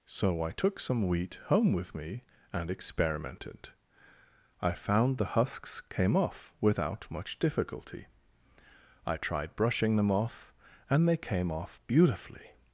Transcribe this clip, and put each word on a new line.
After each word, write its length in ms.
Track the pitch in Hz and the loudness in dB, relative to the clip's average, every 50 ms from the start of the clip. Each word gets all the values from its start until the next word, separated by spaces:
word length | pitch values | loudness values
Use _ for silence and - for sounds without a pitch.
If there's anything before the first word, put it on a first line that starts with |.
| _ | _
So 360 | - - - - 95 87 82 | -10 -4 0 0 2 2 0
I 100 | 80 82 | -2 -4
took 280 | - - - 202 196 - | -2 0 0 0 0 0
some 280 | - - - 117 104 | -2 0 0 2 2
wheat 280 | 90 87 85 87 - - - - | 2 2 2 0 -4 -8 -16 -2
home 280 | - 151 202 240 175 104 | 0 2 4 4 4 2
with 220 | 87 90 - - | 0 -2 -4 -8
me 280 | 78 73 80 98 123 _ _ _ _ _ _ | -8 -8 -8 -8 -10 _ _ _ _ _ _
and 180 | - 87 82 82 | -4 -4 -2 -2
experimented. 1000 | 95 - - - - - 85 80 78 78 76 65 - - - - - - - - - _ _ _ _ _ - - - - - _ _ _ _ _ _ _ | -4 -4 -4 -4 0 2 2 2 2 -2 -6 -8 -10 -10 -12 -12 -12 -14 -18 -20 -20 _ _ _ _ _ -20 -20 -20 -20 -20 _ _ _ _ _ _ _
I 120 | - 87 87 | -2 -2 -2
found 440 | - - - 101 107 117 135 131 | -2 -2 0 2 4 4 2 2
the 200 | 123 95 87 - | 0 -2 0 2
husks 440 | 113 120 - - - - - - - | 2 2 2 -2 -10 -8 -8 -8 -8
came 360 | - _ - - 95 95 131 | -10 _ 0 2 2 4 4
off 380 | 190 175 - - - - - _ _ | 2 0 -2 -4 -10 -18 -20 _ _
without 500 | - 107 104 - 78 78 95 - - - | 2 2 2 2 -2 -2 -4 -6 -8 -8
much 280 | - 80 - - - _ | -8 -8 -8 -8 -4 _
difficulty. 680 | - 156 - - - - - - - - - - - - _ _ _ _ _ _ _ _ _ - - - - - - - - _ _ | -2 0 0 -2 -4 -4 -6 -12 -12 -12 -14 -14 -14 -16 _ _ _ _ _ _ _ _ _ -20 -20 -20 -20 -20 -20 -20 -20 _ _
I 100 | - 80 | -6 -4
tried 400 | 80 - - 85 73 76 85 _ | -4 -4 -4 -2 -2 -4 -6 _
brushing 400 | - 107 120 - - 113 110 110 | 0 0 0 2 2 2 2 4
them 140 | 107 104 101 | 4 4 4
off 400 | 98 98 113 120 - - - - _ _ - - - - _ _ | 2 2 0 -2 -6 -12 -20 -20 _ _ -20 -20 -20 -20 _ _
and 180 | 139 151 170 170 | 2 4 4 4
they 80 | 170 | 2
came 340 | 160 - - 104 90 90 87 | 0 -2 -2 0 0 0 0
off 300 | 78 80 87 - - - _ | -2 -4 -6 -8 -14 -20 _
beautifully. 680 | - 113 151 180 151 101 - - - - - - - - _ _ _ | 2 6 6 6 6 4 -2 -8 -14 -16 -18 -18 -20 -20 _ _ _